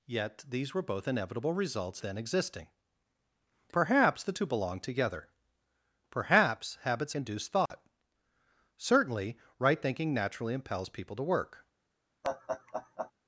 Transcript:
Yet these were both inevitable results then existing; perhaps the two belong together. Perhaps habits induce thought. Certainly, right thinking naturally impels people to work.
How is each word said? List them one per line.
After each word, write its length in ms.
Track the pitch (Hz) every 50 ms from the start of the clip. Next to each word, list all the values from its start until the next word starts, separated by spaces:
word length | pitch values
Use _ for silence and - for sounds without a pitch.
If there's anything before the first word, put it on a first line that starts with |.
| _
Yet 380 | - 120 113 104 110 - - -
these 260 | 139 123 127 139 139 -
were 80 | 185
both 260 | - - 101 98 -
inevitable 460 | 139 131 117 95 98 107 120 117 156 170
results 480 | 190 202 147 - 107 90 92 95 -
then 180 | - 101 95
existing; 520 | 107 113 113 - 185 - - - - 76 _ _ _ _ _ _ _ _ _ _ _ _ _ _ _ _ _ _ _ _ _
perhaps 520 | - 175 160 156 247 285 262 165 - - -
the 80 | -
two 140 | - - 143
belong 340 | 135 127 110 95 90 92 92
together. 480 | - - 123 131 127 110 90 78 - _ _ _ _ _ _ _ _ _ _ _ _ _ _ _ _ _
Perhaps 680 | - - 107 - 165 214 202 135 113 - - - - -
habits 320 | - 131 120 117 151 - -
induce 320 | 147 131 110 107 107 -
thought. 360 | - - 196 - - - - _ _ _ _ _ _ _ _ _ _ _ _ _ _ _ _ _ _ _
Certainly, 600 | _ - - 240 277 254 139 117 104 95 107 - - - - _
right 260 | _ 127 135 156 151
thinking 320 | - 135 123 - 160 160 143
naturally 400 | 117 101 101 - - 120 113 123
impels 360 | 135 135 - 101 92 95 -
people 260 | - - 90 - 104
to 80 | 123 135
work. 400 | 165 185 123 - - - - _ _ _ _ _ _ _ _ _ _ _ _ - 139 135 - - - - - _ - - 123 - _ _ - 120 - _ _ _